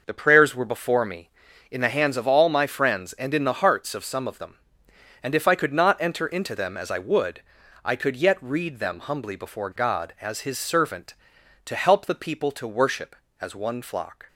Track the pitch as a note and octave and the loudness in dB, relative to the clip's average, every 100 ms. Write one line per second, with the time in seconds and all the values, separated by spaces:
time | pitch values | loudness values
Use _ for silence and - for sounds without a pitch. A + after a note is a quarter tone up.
0 | - - D3+ D3+ D3 B2+ A#2 A2+ - B2 | -12 0 8 8 8 2 -6 -4 0 0
1 | A2 F2 E2+ _ _ - _ C3 B2 C#3 | 0 -6 -16 _ _ -20 _ -2 -2 2
2 | D3 B2+ A#2 C#3 E3 D3 C#3+ - C3+ G2 | 0 0 4 6 6 2 -2 0 0 0
3 | F2+ - C3+ D3 C3 B2 F#3+ G#2+ - A2 | -6 -8 -2 0 0 2 2 2 -4 -10
4 | - C3+ B2 - E2+ - _ _ _ _ | -6 -6 -6 -8 -16 -16 _ _ _ _
5 | - - B2 D3+ F3+ F3+ D3+ D3 F#3 - | -20 -10 -2 2 2 2 0 2 2 2
6 | E3+ - D#3+ F3 G3 G#2 F#2 F#2+ F#2 F#2 | -2 -4 -4 -4 -6 -4 -6 -6 -6 -6
7 | G2+ G3 F#2 - _ _ - - - B2 | 0 0 0 -8 _ _ -20 -10 -6 -2
8 | C#3+ B2+ F3+ F#3 B2+ D3 E3+ B2 G2 F2 | -2 2 2 2 -2 -4 -4 -4 -6 -6
9 | - D3 G#2+ F#2+ F#2 - G2 F#2+ A#2+ F#2 | -6 -6 -6 -10 -10 -8 -8 -2 -2 -2
10 | E2+ - G#2 A2 C#3 C3 - E3+ D3+ F2+ | -6 -10 -10 -8 -8 -8 0 0 0 -4
11 | - - _ _ _ _ - C#3+ F3 G3 | -14 -20 _ _ _ _ -10 0 4 4
12 | - F3 - D3 C#3+ - A#2 G#2+ C3 - | 2 -6 -6 -4 -4 -4 -6 2 2 0
13 | - - _ _ F#2 G2 G#2+ A#2+ - F#2+ | -10 -16 _ _ -12 -6 -6 -6 -6 -6
14 | E2 - - | -6 -14 -20